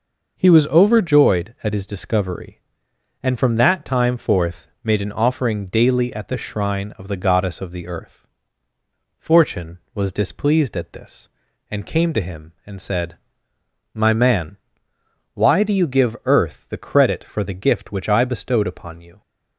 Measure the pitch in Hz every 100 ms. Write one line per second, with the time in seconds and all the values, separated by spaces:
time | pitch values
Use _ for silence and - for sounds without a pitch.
0 | _ _ _ _ 185 165 143 156 208 233
1 | 175 147 127 92 85 - 107 104 98 101
2 | - 110 92 87 - - _ _ _ _
3 | _ _ 131 127 123 113 135 185 - 127
4 | 123 123 - 98 85 - _ _ 110 107
5 | 101 101 120 - 123 107 95 113 123 123
6 | 123 107 - 127 - 107 101 98 101 -
7 | 95 95 95 92 92 - 92 90 87 87
8 | - _ _ _ _ _ _ _ _ _
9 | _ _ - 165 156 - 82 90 _ 104
10 | 98 - 101 - 143 160 143 - 85 82
11 | - - - _ _ _ _ 104 - 160
12 | 170 123 87 80 80 _ - 98 - 92
13 | 85 - _ _ _ _ _ _ _ 107
14 | 110 113 127 101 80 101 _ _ _ _
15 | _ _ _ - 113 165 208 196 160 131
16 | 123 110 - 139 82 - _ - - 143
17 | 127 90 - - 98 92 135 117 - 98
18 | 90 107 127 120 - 120 104 - 87 82
19 | 85 90 _ _ _